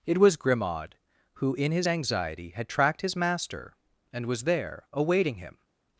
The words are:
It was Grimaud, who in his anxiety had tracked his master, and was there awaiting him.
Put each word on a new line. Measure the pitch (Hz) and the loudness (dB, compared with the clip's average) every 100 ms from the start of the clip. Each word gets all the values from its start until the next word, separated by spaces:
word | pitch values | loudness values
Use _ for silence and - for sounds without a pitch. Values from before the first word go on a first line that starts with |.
It | - 175 | 0 6
was | 202 | 6
Grimaud, | 160 131 127 95 80 78 _ _ _ _ | 6 0 2 0 -4 -8 _ _ _ _
who | - 135 | -2 -2
in | 135 143 | 0 0
his | 170 | 0
anxiety | 175 170 131 104 82 80 87 | 0 -2 -2 -2 -4 -6 -10
had | 117 117 | -8 -4
tracked | - 139 156 | 2 2 2
his | 190 180 | -6 -2
master, | 175 175 - 78 - _ _ _ _ | -2 -2 -6 -10 -12 _ _ _ _
and | 120 120 | -6 -2
was | 120 | -2
there | 131 170 87 76 _ | 0 0 -2 -10 _
awaiting | 143 156 185 170 | -2 2 2 2
him. | 101 82 - _ _ _ | -2 -12 -16 _ _ _